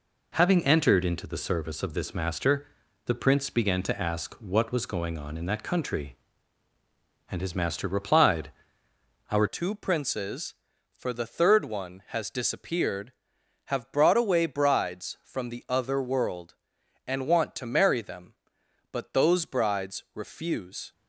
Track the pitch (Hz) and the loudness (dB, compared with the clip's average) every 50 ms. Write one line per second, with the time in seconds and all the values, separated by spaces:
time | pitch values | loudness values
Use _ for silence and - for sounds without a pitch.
0 | _ _ _ _ _ _ - - 175 175 196 175 - 139 151 160 - 135 104 90 | _ _ _ _ _ _ 2 2 4 4 4 4 4 4 4 4 6 6 4 6
1 | 85 87 85 82 - 80 82 78 - - 92 82 78 78 78 - - 85 78 87 | 4 2 -2 -2 -4 -8 -8 -8 -2 -2 -2 -2 -2 -4 -4 -4 -6 -4 -2 -4
2 | 80 - - 90 82 82 82 - - 135 143 139 - _ _ _ _ _ _ _ | -6 -4 -4 -2 -2 -2 -2 0 2 2 2 0 -4 _ _ _ _ _ _ _
3 | _ - 120 120 - 131 139 143 139 - _ 120 104 98 92 92 90 - 104 - | _ -4 -4 2 4 2 4 4 0 -2 _ 0 2 2 0 0 0 -2 -2 -2
4 | 95 85 82 82 - - - - 113 95 92 107 117 - 120 123 - - - 87 | -2 -2 -2 -4 -6 -10 -12 -14 -8 0 2 2 2 2 -2 -4 -4 -2 -2 -2
5 | 85 85 82 78 73 73 78 80 85 90 104 110 - - 180 175 - - 95 80 | -2 -2 -4 -4 -6 -6 -6 -4 -2 -2 -2 -4 -2 -2 -2 -2 -2 -2 -4 -4
6 | 71 69 - _ _ _ _ _ _ _ _ _ _ _ _ _ _ _ _ _ | -4 -6 -12 _ _ _ _ _ _ _ _ _ _ _ _ _ _ _ _ _
7 | _ _ _ _ _ _ 98 87 92 90 85 87 85 85 - - - 90 92 98 | _ _ _ _ _ _ -6 -4 -4 -4 -2 -2 -2 -2 -2 -4 -4 -2 -2 -4
8 | - - 156 160 151 110 85 80 73 - _ _ _ _ _ _ _ _ _ _ | 0 2 4 4 6 4 2 0 -4 -10 _ _ _ _ _ _ _ _ _ _
9 | _ _ _ _ _ _ 107 104 107 101 - - 175 190 214 - - - 180 156 | _ _ _ _ _ _ 2 2 2 2 0 -4 -6 -6 -6 -6 -2 -2 -2 -2
10 | 139 - - 107 98 98 113 156 - - - _ _ _ _ _ _ _ _ _ | -2 -4 -6 -6 -6 -6 -8 -8 -10 -14 -14 _ _ _ _ _ _ _ _ _
11 | - 127 120 117 117 - - - 170 185 214 214 165 120 110 101 95 87 90 95 | -6 -6 -4 -4 -6 -8 0 2 4 6 6 4 4 0 -6 -6 -6 -8 -12 -16
12 | _ - - 117 107 - _ 127 120 - - - - - 165 180 151 113 98 98 | _ -6 -6 -6 -6 -4 _ -4 -4 -4 -6 -8 -8 -6 -2 -2 0 0 -2 -4
13 | 104 123 _ _ _ _ _ _ _ _ _ _ _ - 143 127 117 _ - 143 | -8 -10 _ _ _ _ _ _ _ _ _ _ _ -4 -4 -4 -4 _ 2 4
14 | 147 165 202 233 240 208 180 170 165 156 - 151 143 143 139 113 98 90 92 92 | 4 6 6 4 2 2 2 2 2 0 0 2 2 4 4 2 0 -2 -6 -8
15 | - - - _ _ _ - 131 123 120 120 120 _ - 127 131 120 120 139 139 | -12 -14 -14 _ _ _ -6 -6 -6 -6 -8 -10 _ -2 -2 -2 0 0 -2 -2
16 | 131 123 131 131 120 104 90 90 87 - _ _ _ _ _ _ _ _ _ _ | -2 0 0 0 0 0 -2 -6 -10 -14 _ _ _ _ _ _ _ _ _ _
17 | _ - 135 139 131 135 170 170 147 - _ - 127 117 123 156 190 185 143 120 | _ -6 -4 -4 0 2 2 2 2 0 _ -10 -8 -2 2 2 4 4 2 0
18 | 104 - 92 90 90 95 _ _ _ _ _ _ _ _ _ _ _ _ - 123 | -2 -6 -12 -12 -14 -18 _ _ _ _ _ _ _ _ _ _ _ _ -8 -8
19 | - _ - 135 143 165 180 180 151 _ - 127 113 104 101 98 95 98 - - | -8 _ 2 4 4 4 4 2 0 _ 0 0 2 2 0 -2 -4 -6 -10 -14
20 | - _ _ 110 104 - - - 160 170 160 113 92 90 98 - - - _ _ | -16 _ _ -10 -10 -10 -10 -8 -4 -4 -4 -4 -4 -10 -14 -14 -14 -14 _ _
21 | _ | _